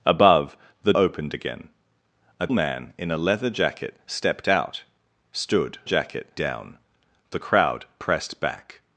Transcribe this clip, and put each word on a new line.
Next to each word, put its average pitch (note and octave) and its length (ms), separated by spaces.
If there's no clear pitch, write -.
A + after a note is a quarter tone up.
Above, E2+ 520
the G2+ 140
opened D#2+ 360
again. - 360
A F2+ 120
man B1+ 480
in F2 120
a D#2+ 60
leather G#2 340
jacket - 460
stepped - 400
out, - 380
stood - 500
jacket - 500
down. A#1+ 420
The - 100
crowd D2+ 480
pressed - 420
back. - 400